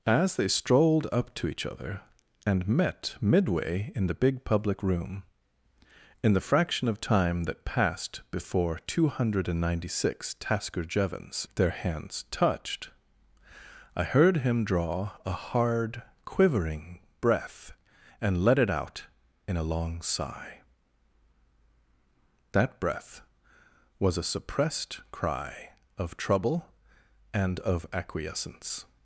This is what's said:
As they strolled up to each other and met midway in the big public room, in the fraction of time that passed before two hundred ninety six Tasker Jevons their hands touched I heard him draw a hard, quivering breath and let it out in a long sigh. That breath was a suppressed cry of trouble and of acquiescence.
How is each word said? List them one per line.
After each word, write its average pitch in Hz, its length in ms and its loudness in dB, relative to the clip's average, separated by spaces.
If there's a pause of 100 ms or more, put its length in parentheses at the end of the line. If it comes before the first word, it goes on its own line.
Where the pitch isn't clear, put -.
As 143 300 4
they 101 120 2
strolled 156 640 4
up 123 240 0
to - 120 -4
each - 180 -6
other 82 360 -8 (440)
and 92 220 2
met 127 540 0
midway 101 720 2
in 95 140 0
the 85 80 0
big 131 280 2
public 101 380 0
room, 92 420 -2 (1000)
in 110 100 6
the 95 80 4
fraction 156 460 0
of 110 120 -2
time 87 440 2
that - 220 -6
passed - 560 -2 (100)
before 85 560 -2
two 160 220 2
hundred 107 380 0
ninety 85 580 -2
six - 340 -4
Tasker - 440 -4
Jevons - 720 -4
their 92 140 4
hands 82 640 -6
touched - 580 -2 (1040)
I 87 80 -2
heard 170 340 4
him 120 260 0
draw 90 600 -2
a 95 60 -4
hard, 117 720 -2 (240)
quivering 87 760 0 (180)
breath - 540 0 (460)
and 92 240 2
let 123 140 6
it 120 120 4
out 73 360 -6 (420)
in 90 100 -2
a 80 60 0
long 82 380 -2
sigh. - 600 -8 (1900)
That 101 260 2
breath - 420 -6 (760)
was 92 180 2
a 85 60 -2
suppressed - 800 -4 (100)
cry - 640 -6 (240)
of 87 200 -6
trouble 113 560 0 (600)
and 92 260 0
of 90 340 0
acquiescence. - 920 -8 (200)